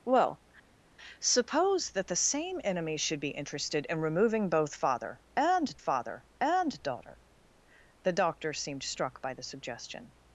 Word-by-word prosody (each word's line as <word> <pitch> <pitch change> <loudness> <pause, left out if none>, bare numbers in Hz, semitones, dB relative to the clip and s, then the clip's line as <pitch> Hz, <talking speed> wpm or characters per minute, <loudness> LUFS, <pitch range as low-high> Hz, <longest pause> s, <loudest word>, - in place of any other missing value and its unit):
"Well, 250 0 +4 0.8
suppose 325 - +4
that 190 -1 -3
the 180 - -3
same 320 - +2
enemy 170 -5 -1
should 155 0 0
be 145 -1 -4
interested 145 +1 -3
in 165 -2 -1
removing 200 +7 +3
both 155 -3 +2
father - - -2
and 355 -6 +3
father - - -3
and 360 -7 +1
daughter." - - -7 0.8
The 185 - +2
doctor 160 -2 0
seemed 140 -1 -5
struck 130 - -4
by 130 - -4
the 125 - -14
suggestion. 130 -2 -10
170 Hz, 140 wpm, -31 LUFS, -, 0.8 s, Well